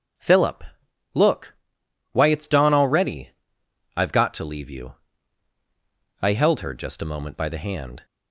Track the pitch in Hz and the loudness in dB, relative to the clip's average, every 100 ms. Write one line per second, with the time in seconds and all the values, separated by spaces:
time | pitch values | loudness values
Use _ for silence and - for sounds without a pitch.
0 | _ _ - 185 107 - - _ _ _ | _ _ 2 4 4 -4 -18 _ _ _
1 | _ 143 202 - - _ _ _ _ _ | _ 2 2 2 -10 _ _ _ _ _
2 | _ 113 151 151 - 143 147 147 139 151 | _ 2 2 2 2 4 4 4 2 2
3 | 175 73 - _ _ _ _ _ _ - | 0 -6 -14 _ _ _ _ _ _ -4
4 | 90 120 117 - 78 76 67 65 64 - | 0 2 0 -2 -8 -8 -10 -12 -12 -16
5 | _ _ _ _ _ _ _ _ _ _ | _ _ _ _ _ _ _ _ _ _
6 | _ _ 101 107 156 147 76 62 71 - | _ _ -2 2 2 0 -4 -8 -8 -6
7 | 80 76 73 71 78 78 101 87 64 62 | -6 -4 -8 -6 -6 -6 -6 -8 -10 -14
8 | _ _ _ | _ _ _